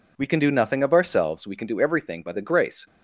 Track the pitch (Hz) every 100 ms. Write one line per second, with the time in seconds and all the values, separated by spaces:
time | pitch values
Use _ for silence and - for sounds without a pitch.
0 | _ - 139 160 147 139 110 135 139 170
1 | 180 104 80 82 104 95 110 104 147 160
2 | - 85 85 92 101 175 - - - _